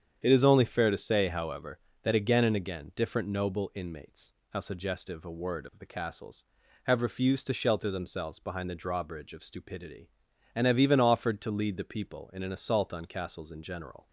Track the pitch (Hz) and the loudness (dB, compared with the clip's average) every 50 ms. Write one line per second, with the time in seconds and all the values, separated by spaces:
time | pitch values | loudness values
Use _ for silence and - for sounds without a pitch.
0 | _ _ _ _ - 123 135 127 131 139 139 135 120 - - - 117 110 101 92 | _ _ _ _ 6 6 6 8 10 8 8 8 6 4 4 4 4 4 4 2
1 | - - 113 104 98 87 85 85 82 80 71 73 73 76 76 _ _ _ _ _ | 0 2 4 4 4 2 0 -2 -4 -4 -6 -8 -10 -12 -14 _ _ _ _ _
2 | _ 110 110 110 101 104 120 120 120 113 110 104 87 92 87 78 73 82 _ - | _ 0 2 2 4 4 4 4 6 4 2 2 -2 -4 -8 -8 -10 -10 _ -2
3 | 117 - - 117 90 98 98 98 101 98 95 104 98 - _ 101 92 87 82 76 | -2 0 0 -4 -2 0 0 0 0 0 0 -2 -4 -4 _ -8 -6 -6 -8 -10
4 | - _ _ - - - _ _ _ _ - 101 - - 98 87 95 95 92 - | -12 _ _ -20 -20 -20 _ _ _ _ -8 -6 -6 -6 -8 -6 -4 -4 -4 -4
5 | - - 87 80 80 87 82 82 87 90 87 78 71 71 _ - 98 _ - - | -6 -10 -10 -10 -10 -12 -8 -6 -4 -4 -4 -4 -8 -12 _ -18 -20 _ -10 -8
6 | 87 82 - - - 53 - - _ _ _ _ _ _ _ _ _ - 127 117 | -8 -8 -8 -12 -14 -16 -16 -18 _ _ _ _ _ _ _ _ _ 0 2 2
7 | 120 113 - - 127 131 135 135 - - 123 - - 123 110 101 - 104 95 92 | 2 -4 -2 2 2 2 2 2 -2 -6 -6 0 2 2 2 2 0 -4 -4 -4
8 | 92 85 - 92 85 80 82 - _ 98 87 92 92 90 87 82 - 90 90 90 | -6 -6 -6 -6 -6 -6 -10 -10 _ -6 -6 -4 -6 -6 -8 -6 -6 -4 -4 -4
9 | 85 78 82 76 73 - - 78 - - - 92 - - - 87 85 80 67 55 | -4 -6 -10 -12 -12 -14 -16 -16 -16 -14 -14 -14 -12 -10 -12 -12 -12 -14 -16 -18
10 | - _ _ _ _ _ _ _ _ _ _ 117 120 127 120 123 135 139 143 135 | -20 _ _ _ _ _ _ _ _ _ _ 2 2 4 4 4 6 6 6 6
11 | 120 117 117 - - 120 107 101 - 113 104 101 107 104 95 85 92 _ - 110 | 6 6 4 4 2 -2 -2 -2 -4 -4 -2 -2 -2 -2 -2 -4 -8 _ -6 -8
12 | 98 _ 76 69 - - - 92 92 95 95 - - - 117 107 95 - 92 85 | -8 _ -10 -14 -14 -12 -8 -8 -6 -6 -6 -6 -2 0 2 0 0 0 -4 -10
13 | 85 - - 95 87 82 - - 78 78 80 78 78 - 90 85 78 64 - - | -10 -8 -8 -8 -8 -8 -10 -12 -12 -12 -14 -12 -10 -10 -10 -10 -10 -12 -16 -18
14 | _ _ | _ _